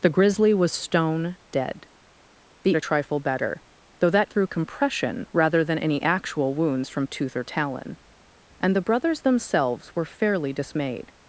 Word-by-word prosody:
The 180 - +6
grizzly 205 +5 +5
was 175 -4 +2
stone 165 +1 0
dead. - - -3 0.8
The 190 - +4
A 160 - +2
trifle 150 -1 -1
better, 135 -2 -2 0.4
though 175 - +5
that 205 +3 +3
through 195 -2 +1
compression 250 +9 -2
rather 165 0 +4
than 160 0 -1
any 150 -2 0
actual 150 -5 0
wounds 140 -4 0
from 140 -2 -3
tooth 135 -4 -5
or 125 - -2
talon. 140 -1 -5 0.6
And 185 +1 +2
the 190 -2 +1
brothers 295 +8 +1
themselves 225 - 0
were 165 -1 -1
fairly 190 -12 -1
dismayed. 140 -3 -5
165 Hz, 155 wpm, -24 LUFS, 145-195 Hz, 0.8 s, The